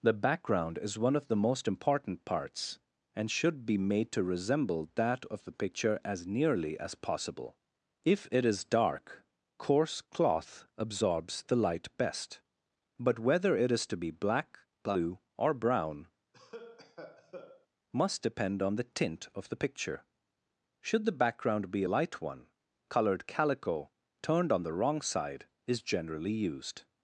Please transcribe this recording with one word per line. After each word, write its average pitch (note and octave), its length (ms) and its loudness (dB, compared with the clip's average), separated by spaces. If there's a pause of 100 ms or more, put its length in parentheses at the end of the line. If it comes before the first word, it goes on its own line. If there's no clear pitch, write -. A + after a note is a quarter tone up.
The A#2 100 6
background G2+ 680 0
is G2+ 160 -4
one B2 180 2
of C#3+ 120 -2
the A2+ 80 2
most A2 320 2
important G#2 580 -2
parts, - 540 -6 (360)
and A2 140 -2
should D3 380 0
be G#2+ 100 4
made G2+ 360 0
to G#2+ 100 0
resemble F2+ 720 0
that A#2 300 0
of - 180 -10
the - 80 -12
picture G#2+ 520 -2
as F#2 220 -4
nearly G2 540 0
as - 160 -8
possible; D2+ 600 -6 (480)
if G3 280 2
it B2+ 120 4
is A2 200 2
dark, - 600 0 (360)
coarse D3+ 420 2
cloth - 640 0 (100)
absorbs G2 680 -2
the - 120 0
light F2+ 420 0
best; - 440 -4 (580)
but A#2+ 200 2
whether E3 360 4
it A#2+ 160 4
is A#2 140 2
to G#2 120 -4
be E2+ 120 -2
black, G#2 520 -2 (200)
blue, F#2 380 0 (180)
or D3 160 2
brown, F2+ 540 0 (1800)
must E3 320 0
depend G2 400 0
on G2 140 2
the A#2+ 120 -4
tint - 460 -4
of G2 140 -10
the - 80 -6
picture; - 480 -6 (800)
should A3 240 0
the G3+ 140 0
background A2 520 2
be G2 180 2
light B2 320 0
one, C2+ 280 -8 (400)
colored G#2 400 2
calico, A2 640 -2 (280)
turned E3 300 0
on F2+ 140 2
the D#2+ 80 -4
wrong B2+ 280 0
side, D2 460 -6 (220)
is B2 120 0
generally E2 520 -2
used. F2 500 -4 (220)